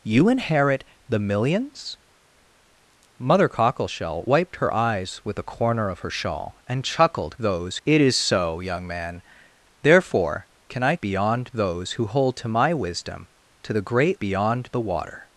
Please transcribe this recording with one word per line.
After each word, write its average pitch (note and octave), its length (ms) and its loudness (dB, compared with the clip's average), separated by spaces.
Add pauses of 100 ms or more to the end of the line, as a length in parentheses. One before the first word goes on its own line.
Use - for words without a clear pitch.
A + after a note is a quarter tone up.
"You B2 260 6
inherit C#3+ 540 2 (240)
the A2 120 0
millions?" B2 760 -2 (1200)
Mother D#3 280 4
Cockleshell F#2+ 760 -2
wiped D#3 320 2
her - 160 0
eyes G#2+ 520 -2
with G#2 140 -4
a - 40 -8
corner A#2 460 -2
of F2+ 120 -6
her F2 100 -8
shawl - 580 -6
and B2+ 160 -4
chuckled - 540 0
those. F#2 480 -2
"It D3+ 160 6
is C3 160 6
so, E2+ 420 0
young F2+ 260 -6
man, F2 380 -8 (600)
therefore B2+ 640 2 (200)
can B2 160 -6
I D3+ 180 0
beyond G#2+ 500 -2
those F#2 400 -2
who A#2 140 -2
hold C3 320 0
to - 100 -8
my B2 260 2
wisdom F2+ 540 -6 (340)
to - 100 -8
the G#2+ 100 0
great C3 380 2
beyond G#2+ 520 -2
the B2 80 -2
water. F#2 460 -6 (100)